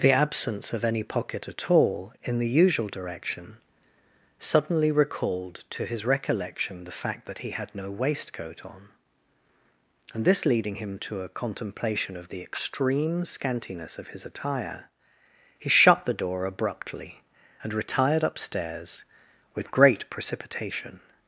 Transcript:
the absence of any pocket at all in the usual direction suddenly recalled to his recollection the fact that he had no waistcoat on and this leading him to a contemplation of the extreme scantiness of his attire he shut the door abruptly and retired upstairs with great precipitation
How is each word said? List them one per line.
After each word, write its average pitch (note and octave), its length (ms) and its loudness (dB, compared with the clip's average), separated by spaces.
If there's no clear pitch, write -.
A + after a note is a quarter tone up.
the C3+ 100 8
absence C3 600 0
of G#2 100 -2
any A2+ 200 0
pocket - 440 -4
at - 220 -10
all G#2+ 440 4
in A#2+ 160 0
the A#2+ 100 0
usual C#3 380 4
direction F#2 720 -8
suddenly D#3 520 4
recalled F#2+ 800 0
to - 160 -6
his G#2+ 220 -4
recollection G2 760 -2
the - 120 -12
fact - 300 -6
that G2 120 -8
he A2+ 120 -6
had G#2 240 -6
no G2 160 -6
waistcoat G#2 760 -4
on F#2+ 240 -16
and A2 100 0
this F#3+ 180 6
leading G#2+ 340 2
him G2+ 240 -6
to G2+ 200 -6
a F#2 80 -6
contemplation G#2+ 880 -4
of F2 120 -10
the F2+ 120 -8
extreme D3+ 840 0
scantiness A#2 760 -4
of - 80 -12
his - 180 -14
attire G#2 640 -4
he C#3+ 100 -6
shut - 380 6
the G#2+ 100 0
door F#2 280 -2
abruptly F#2+ 760 -6
and G#2+ 120 -4
retired C3+ 500 2
upstairs E2+ 800 -4
with - 200 -6
great C3 360 6
precipitation - 920 -8